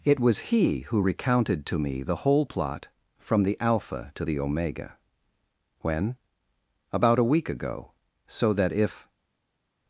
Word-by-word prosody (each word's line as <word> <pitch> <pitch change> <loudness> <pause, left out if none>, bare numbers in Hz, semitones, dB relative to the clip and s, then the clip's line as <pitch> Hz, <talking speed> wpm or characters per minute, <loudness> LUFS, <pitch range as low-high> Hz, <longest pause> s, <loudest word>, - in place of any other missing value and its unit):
"It 145 -1 +4
was 120 -4 +2
he 230 -5 +3
who 110 -3 0
recounted 100 - +1
to 85 - -2
me 70 -3 -3
the - - -2
whole 140 +2 +3
plot, - - -5 0.3
from 110 -3 +1
the 100 +2 0
alpha 115 -2 -1
to - - -6
the 75 -3 -2
omega." 75 +2 -4 0.8
"When?" 95 +11 -2 0.7
"About 120 0 +4
a 120 0 +4
week 160 +2 +2
ago; - - -7 0.4
so 110 - +1
that 95 -3 +1
if 105 -4 -1
105 Hz, 145 wpm, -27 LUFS, 85-125 Hz, 0.8 s, It